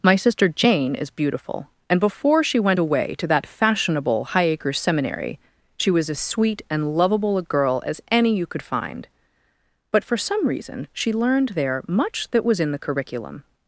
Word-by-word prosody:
My 185 0 +8
sister 200 0 +3
Jane 160 - +2
is 150 -2 -7
beautiful, 145 -1 -4 0.2
and 180 0 +3
before 285 - +3
she 265 -5 +2
went 195 -4 +3
away 155 -4 0
to 170 - -4
that 150 -3 +2
fashionable 170 - +1
Highacres 155 -6 +1
Seminary 155 -6 -2 0.4
she 195 - +2
was 165 -3 +1
as 145 - -5
sweet 220 +3 -1
and 155 0 -2
lovable 200 +2 +2
a - - -2
girl 140 -6 0
as 155 - -5
any 230 -1 +4
you 175 -4 -2
could - - -8
find, - - -6 0.8
but 215 -1 +3
for 240 - -1
some 405 - -1
reason - - -5
she 225 - -1
learned 255 +3 +1
there 135 -7 -2
much 235 - -2
that 230 -2 +2
was 225 -6 +2
in 150 -2 0
the 145 - -5
curriculum. 135 -6 -6
180 Hz, 180 wpm, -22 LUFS, 150-220 Hz, 0.8 s, My